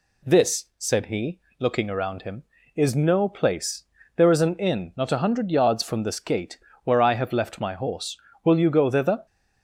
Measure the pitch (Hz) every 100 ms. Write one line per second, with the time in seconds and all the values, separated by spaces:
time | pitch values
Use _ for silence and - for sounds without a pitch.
0 | _ _ 131 170 - - - _ - 110
1 | - 107 127 175 _ _ 123 - 107 95
2 | 95 95 98 104 - _ _ - 147 127
3 | 156 190 202 - 131 87 - - _ _
4 | _ - 170 160 160 180 196 120 85 -
5 | 131 131 190 240 202 151 120 110 - 117
6 | 107 - - 120 87 - _ _ - 123
7 | 120 120 131 120 107 - 98 92 131 85
8 | - - _ _ 165 165 165 151 135 139
9 | 139 220 - _ _ _